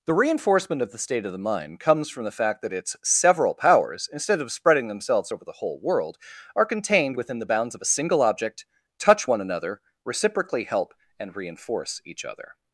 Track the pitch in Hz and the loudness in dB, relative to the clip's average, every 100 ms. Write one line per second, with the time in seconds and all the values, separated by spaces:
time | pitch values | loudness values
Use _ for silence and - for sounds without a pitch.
0 | - 160 277 311 - 190 - 151 113 113 | 0 2 2 2 2 0 0 -4 -4 -6
1 | - 120 101 92 104 101 76 82 - 156 | -4 -4 -4 -4 -2 -2 -6 -2 2 2
2 | 151 135 107 - 110 107 107 92 - - | 2 -6 -8 -2 -2 -2 -4 -4 -6 -6
3 | - - 175 170 113 - 160 147 73 71 | 0 4 4 4 2 4 6 6 4 -6
4 | - 147 - 190 127 - 170 147 117 104 | -8 -8 -2 -2 -2 0 4 4 0 -8
5 | - 110 - 104 - - 92 71 127 156 | 0 0 0 -10 -12 -8 -8 -4 -2 -2
6 | 80 - - - - - 220 214 - 202 | -2 -10 -20 -20 -6 0 0 0 2 2
7 | 139 123 117 120 107 110 120 110 - - | 2 -4 -6 -6 -2 0 -2 -6 -4 -2
8 | 160 160 117 107 110 - - _ _ _ | 0 4 4 2 -4 -8 -20 _ _ _
9 | - 208 - 113 95 85 82 104 _ _ | 4 4 4 0 0 -4 -4 -8 _ _
10 | - 120 208 208 185 127 101 104 87 _ | -8 -2 0 0 -2 -4 -2 -2 -2 _
11 | _ _ 101 92 90 82 - 107 67 - | _ _ -12 -10 -10 -12 -6 -6 -6 -12
12 | - - 60 - - - _ | -14 -12 -12 -12 -18 -20 _